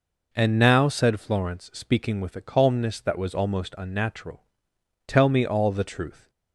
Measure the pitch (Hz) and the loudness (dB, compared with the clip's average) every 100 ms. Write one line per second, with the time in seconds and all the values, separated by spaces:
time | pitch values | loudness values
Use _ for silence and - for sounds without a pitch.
0 | _ _ _ - 113 110 120 127 143 - | _ _ _ 0 2 6 6 6 2 2
1 | 123 107 - 104 87 90 - - - 113 | 0 0 -2 -2 -2 -6 -14 -20 -2 -2
2 | - 104 92 95 - 135 135 123 117 - | 0 -6 -6 -10 -2 2 2 2 -4 -4
3 | - 85 92 - 101 98 85 - 92 98 | -6 -4 -4 -2 -2 -4 -6 -10 -8 -4
4 | 113 - - - _ _ _ _ _ _ | -4 -6 -16 -16 _ _ _ _ _ _
5 | - 135 135 135 120 107 104 98 95 - | 0 2 4 2 0 0 0 -2 -6 -8
6 | 80 _ _ _ _ | -12 _ _ _ _